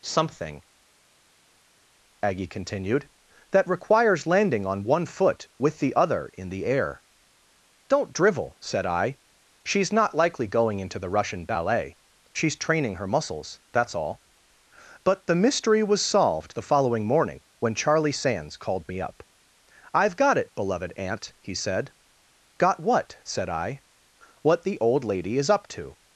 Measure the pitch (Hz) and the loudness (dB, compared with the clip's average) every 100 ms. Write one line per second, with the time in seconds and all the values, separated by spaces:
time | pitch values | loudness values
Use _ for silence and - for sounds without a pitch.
0 | - - 160 - 80 73 _ _ _ _ | -2 -2 -2 -6 -12 -12 _ _ _ _
1 | _ _ _ _ _ _ _ _ _ _ | _ _ _ _ _ _ _ _ _ _
2 | _ _ 104 92 92 107 90 101 95 135 | _ _ -4 -2 -8 -8 -8 -6 -2 -2
3 | - _ _ _ _ 190 185 180 - 220 | -2 _ _ _ _ 2 2 -4 2 4
4 | 233 170 160 185 208 117 95 98 104 156 | 4 2 2 2 4 0 -2 -4 0 0
5 | 165 - 190 - - _ 139 156 139 123 | 0 2 2 2 -10 _ -2 0 0 2
6 | 170 98 67 - 92 95 98 135 80 69 | 2 0 -4 -10 -8 -4 -2 0 -2 -6
7 | _ _ _ _ _ _ _ _ _ 277 | _ _ _ _ _ _ _ _ _ 0
8 | 247 - 196 151 80 - - 104 92 85 | 0 2 2 2 -8 -10 -4 -2 0 0
9 | 107 139 _ _ _ _ - 196 180 214 | 0 -4 _ _ _ _ -2 0 2 2
10 | 208 151 170 165 113 117 113 101 95 98 | 2 2 0 0 -2 2 2 0 -6 -8
11 | 92 104 101 92 82 110 87 113 67 - | -2 0 0 -6 -4 -2 0 -2 -2 -12
12 | _ _ _ - 160 - - 160 127 87 | _ _ _ -4 -4 -2 -2 -2 -2 -4
13 | 95 135 - 78 76 - _ 120 120 87 | -2 -2 -2 -10 -12 -18 _ 0 0 -4
14 | 76 - _ _ _ _ _ - - - | -6 -8 _ _ _ _ _ -20 -20 -2
15 | 185 190 - 170 226 - - 214 208 208 | 0 0 0 4 4 2 2 2 4 0
16 | - 202 131 78 - - - 143 131 113 | 2 4 4 2 -6 -12 0 2 4 0
17 | 104 147 117 65 _ _ 117 107 151 156 | 2 2 2 -4 _ _ -4 0 2 2
18 | 151 135 139 101 76 - - 95 85 92 | 2 0 -2 -2 -6 -10 -6 -6 -6 -8
19 | 85 _ - _ _ _ _ - - 156 | -8 _ -20 _ _ _ _ -20 -4 0
20 | 208 175 277 185 - - 98 90 87 - | 0 2 2 2 -2 -4 -4 -4 -6 -8
21 | 92 107 - _ - 87 104 95 131 _ | -6 -6 -10 _ -12 -8 -4 -4 -6 _
22 | _ _ _ _ _ _ 175 - 170 233 | _ _ _ _ _ _ 0 2 0 0
23 | - - - - 90 82 90 139 _ _ | 0 -14 -8 -6 -4 -4 -4 -8 _ _
24 | _ _ - _ 147 170 190 196 117 139 | _ _ -20 _ 2 2 0 0 2 2
25 | 113 95 87 127 143 202 - - 69 - | 0 -4 -2 -2 0 0 -2 -14 -14 -16
26 | _ | _